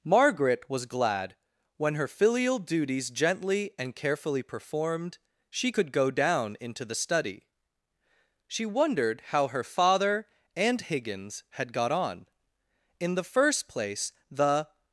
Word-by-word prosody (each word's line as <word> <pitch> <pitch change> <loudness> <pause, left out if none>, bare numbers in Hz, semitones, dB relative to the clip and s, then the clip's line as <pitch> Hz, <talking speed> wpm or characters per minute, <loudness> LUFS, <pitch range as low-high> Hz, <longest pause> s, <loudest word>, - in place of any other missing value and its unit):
Margaret 170 - +5
was 130 -2 -4
glad 100 -6 -1 0.4
when, 150 0 +1
her 150 -2 -1
filial 245 - +3
duties 145 - -2
gently 190 +9 +1
and 130 -2 -6
carefully 145 -1 -1
performed, 165 +6 -5 0.3
she 255 - 0
could 210 - 0
go 135 -2 +3
down 110 -9 +1
into 120 -3 -8
the - - -7
study. - - -1 1.0
She 225 - -3
wondered 220 - +1
how 145 -2 +2
her - - -3
father 200 +3 +3 0.3
and 230 +6 +2
Higgins 110 - -6
had 120 - -6
got 120 -1 0
on. - - -2 0.7
In 175 +1 -1
the 185 - 0
first 265 - +3
place, 100 0 -4 0.2
the 145 +2 +2
155 Hz, 135 wpm, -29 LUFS, 130-200 Hz, 1.0 s, Margaret